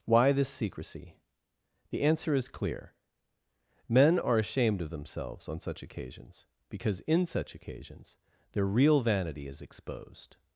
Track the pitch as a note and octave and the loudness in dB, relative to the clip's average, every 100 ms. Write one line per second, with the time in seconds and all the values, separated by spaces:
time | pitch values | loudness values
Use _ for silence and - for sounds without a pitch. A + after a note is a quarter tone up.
0 | - A2+ C3 C#3 C3+ - G#2 - D#2 D#2 | 6 6 6 4 0 -2 -4 -4 -10 -10
1 | D#2+ - _ _ _ _ _ _ _ - | -14 -20 _ _ _ _ _ _ _ 0
2 | D3 D#3+ - C#3+ B2 - F#2 G#1+ - _ | 2 2 0 0 -2 -4 -4 -4 -10 _
3 | _ _ _ _ _ _ _ _ - A#2 | _ _ _ _ _ _ _ _ 2 6
4 | D3 F3+ B2+ A#2 G#2 - A#2 G2 D#2+ D2+ | 6 4 2 2 2 2 2 2 -4 -6
5 | D2+ - B1+ A1+ - F2 - D#2 - - | -6 -6 -6 -8 -8 -6 -6 -8 -10 -10
6 | B1+ - A#1+ - - _ _ G2+ A2 F#2 | -10 -12 -18 -20 -20 _ _ -4 -2 -2
7 | - E3 F3+ - C#2+ - - A#1+ - D#2 | 0 0 2 -2 -6 -10 -12 -12 -12 -16
8 | - - _ _ _ G#2+ G2 G#2+ D3 D3+ | -18 -20 _ _ _ 0 2 4 6 4
9 | A2+ G2 E2+ C#2+ C#2 C#2 - - - B1+ | 4 0 0 -6 -8 -10 -12 -10 -8 -10
10 | G#1 - - - _ | -12 -18 -20 -20 _